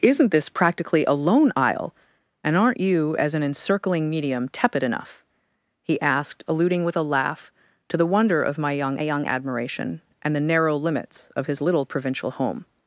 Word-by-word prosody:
"Isn't 265 -1 +5
this 155 0 +2
practically 170 -3 +2
a - - +4
lone 220 - +4
isle, - - +1 0.5
and 155 +3 +2
aren't 240 +5 +4
you, 170 -4 +1
as 150 +2 0
an 155 - 0
encircling 165 +3 -1
medium, 135 -5 -2
tepid 235 - 0
enough?" 125 -3 -4 0.6
he - - -1
asked, 145 +1 0
alluding 175 +2 +1
with 170 0 -1
a - - +2
laugh 140 -4 -1 0.4
to - - -1
the 170 - +4
wonder 195 -2 +3
of 145 - -1
my 145 -2 -1
young 135 -1 -2
young 145 -1 -1
admiration 120 -10 -4 0.2
and 150 0 -1
the 145 - 0
narrow 160 0 +3
limits 155 0 -4
of 135 - -3
his 145 0 -4
little 165 -3 +2
provincial 130 +1 -4
home. - - -4
155 Hz, 175 wpm, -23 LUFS, 140-175 Hz, 0.6 s, Isn't